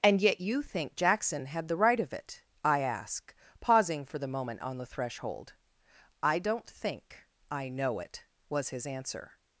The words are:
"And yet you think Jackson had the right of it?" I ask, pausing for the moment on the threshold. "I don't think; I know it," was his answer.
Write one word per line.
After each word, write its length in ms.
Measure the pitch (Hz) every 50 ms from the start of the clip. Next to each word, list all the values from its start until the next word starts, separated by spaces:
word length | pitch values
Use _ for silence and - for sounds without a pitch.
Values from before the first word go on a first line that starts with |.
| -
"And 180 | 208 202 190
yet 200 | 196 202 - -
you 200 | 180 196 240 285
think 340 | 285 - - 180 151 - _
Jackson 500 | - 180 175 208 214 - - 170 143 131
had 220 | 139 147 165 160
the 100 | 160 170
right 220 | 170 214 233 240 -
of 140 | - - -
it?" 300 | - - - - - _ _ _ _ -
I 160 | 151 147 143
ask, 560 | 135 131 117 - - - - - _ - - _ - - _ -
pausing 460 | - - 226 226 202 165 160 147 139
for 140 | - - 143
the 80 | 139
moment 340 | 131 131 135 127 123 113 -
on 160 | - 131 131
the 80 | 127 123
threshold. 680 | - - - 127 120 - - - 113 78 55 - - - _ _ _ _ _ _ _ _ - - _ _ _ -
"I 160 | 151 156 170
don't 280 | 180 208 220 233 -
think; 580 | - - - - 202 135 95 _ _ - - _ _ _ _ _ _
I 200 | 147 143 135 131
know 300 | 127 131 135 131 113 92
it," 260 | 85 - - - - _ _ _ _ _
was 200 | 147 147 135 -
his 180 | 139 123 117
answer. 500 | 143 135 131 135 - - - - - - _ _ _ _ _